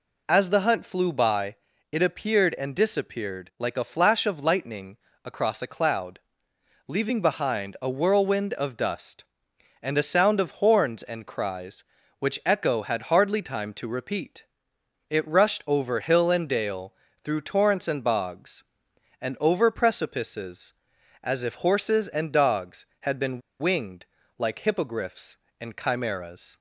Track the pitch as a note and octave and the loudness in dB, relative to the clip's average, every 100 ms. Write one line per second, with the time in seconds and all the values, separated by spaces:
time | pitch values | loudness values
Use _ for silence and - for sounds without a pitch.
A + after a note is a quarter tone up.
0 | _ _ - F3+ F#3 G3 G3+ A3+ - F#3 | _ _ 2 2 4 2 2 0 -2 -2
1 | F3+ B2+ A2+ G#2 G2+ - _ _ _ D#3+ | -2 2 2 2 -2 -8 _ _ _ -2
2 | F3 - G#3 A3 F#3 - C#3 C3+ G#3+ - | -2 -2 0 2 2 0 -6 0 0 0
3 | - A#2+ G2+ F#2 F2+ _ A#2+ B2+ A#2+ - | -4 -6 -6 -8 -12 _ -4 -4 -6 4
4 | F#3 A3 A3 D#3 C#3+ F#3 - G#2 F#2+ G2 | 4 4 0 0 0 0 -2 -10 -12 -18
5 | _ _ - - A#2 - B2+ - D#3+ A2 | _ _ -16 -4 -2 -2 -10 0 0 0
6 | F#2 F#2+ _ _ _ _ _ _ - E3+ | -4 -14 _ _ _ _ _ _ -4 -2
7 | G#3+ A#3+ E3 C3+ C#3+ A2+ G2 - C3 C3 | 0 0 0 0 -2 -2 -4 -4 -4 0
8 | F3 G3+ G3 G3 G3+ - C#3 A2+ G#2+ F2 | 4 4 4 0 -2 -4 -4 -2 -2 -2
9 | - - _ _ _ _ _ _ B2+ C#3+ | -10 -14 _ _ _ _ _ _ -2 0
10 | D3 F3 G3 G#3 E3+ - G#3 A3 C#3 A2+ | 2 4 4 4 -2 2 4 4 2 -4
11 | - A2+ G#2+ - G#2 F#2 F#2 - _ _ | -8 -10 -10 -4 -4 -4 -10 -14 _ _
12 | _ _ C3+ - E3 G3+ D#3 A#2 G2+ A#2 | _ _ -4 -2 0 2 2 0 -2 -6
13 | - E3+ G3+ G#3+ - A#2 G#2 - A2+ B2 | 4 4 4 0 -4 -6 -6 -8 -6 -6
14 | - G3+ D3 - _ _ _ _ _ _ | -6 -8 -8 -16 _ _ _ _ _ _
15 | _ D3+ D#3 E3+ G#3 - - C#3+ B2 A#2 | _ -2 2 4 4 2 0 0 0 -4
16 | B2+ E3+ E3+ F3 D3+ B2 G#2 F#2 F#2 _ | 2 4 4 0 0 -2 0 -4 -10 _
17 | _ _ - D3+ - G3 G#3 G3 - D3 | _ _ -4 -4 0 2 4 2 -2 0
18 | A#2+ A2 F#2 F2+ - - _ _ _ _ | 0 0 -2 -8 -14 -16 _ _ _ _
19 | _ _ C3 B2+ D#3 F3+ A3+ - A#3 G#3+ | _ _ -8 0 2 4 2 4 2 2
20 | D#3+ C3 A2+ - F#2+ F2+ - _ _ _ | -2 -4 -4 -6 -8 -10 -14 _ _ _
21 | _ _ - C3 A#2+ - F3 G3+ - A3 | _ _ -4 -2 -2 0 2 2 2 0
22 | G3 D3+ D#3+ D3 C#3 G#2 F2+ - - _ | 0 -4 0 4 4 2 -4 -12 -14 _
23 | - C3+ C3+ B2 _ _ D#3+ F3+ G#2 F2+ | -4 -2 -4 -4 _ _ 0 0 -4 -12
24 | - _ _ _ A2+ - G#3+ G3+ C3+ A2+ | -20 _ _ _ -4 0 -2 0 -4 -4
25 | F#2 - - - _ _ A#2 - - B2 | -6 -8 -10 -10 _ _ -12 -6 -4 -2
26 | A#2+ G2 E2+ F2+ - - | -2 -4 -8 -14 -16 -14